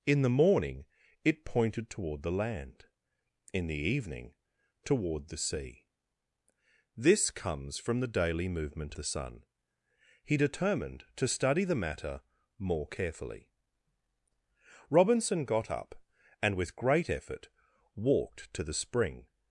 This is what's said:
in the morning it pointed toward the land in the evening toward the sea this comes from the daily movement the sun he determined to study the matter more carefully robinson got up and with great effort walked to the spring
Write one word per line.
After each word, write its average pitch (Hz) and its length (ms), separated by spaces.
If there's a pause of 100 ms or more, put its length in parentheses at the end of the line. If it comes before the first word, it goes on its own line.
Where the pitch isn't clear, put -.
in 143 180
the 127 60
morning 120 560 (380)
it 156 220
pointed 113 440
toward 76 340
the 85 80
land 95 540 (680)
in 90 140
the 78 120
evening 80 540 (500)
toward 82 460
the 78 80
sea 65 480 (1120)
this 160 320
comes 71 480
from 120 220
the 123 160
daily 85 340
movement 76 460
the 78 100
sun 62 380 (800)
he 147 120
determined 143 720 (100)
to 131 120
study 143 360
the 175 180
matter 73 400 (380)
more 85 280
carefully 80 640 (1400)
robinson 185 560
got 110 260
up - 240 (460)
and 104 140
with 90 200
great 143 340
effort - 400 (460)
walked - 580
to 80 120
the 78 100
spring 76 540 (220)